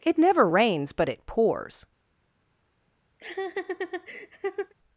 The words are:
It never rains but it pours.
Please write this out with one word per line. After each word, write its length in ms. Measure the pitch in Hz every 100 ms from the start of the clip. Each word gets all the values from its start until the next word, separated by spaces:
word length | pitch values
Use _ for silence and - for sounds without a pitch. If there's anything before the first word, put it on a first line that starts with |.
It 140 | 330 320
never 320 | 339 349 196
rains 460 | 175 233 160 143
but 160 | - 151
it 180 | 113 -
pours. 600 | - 220 127 - - - _ _ _ _ _ _ _ _ _ _ _ _ _ - 359 381 381 359 359 359 359 - - 403 - 392 392 381 _ _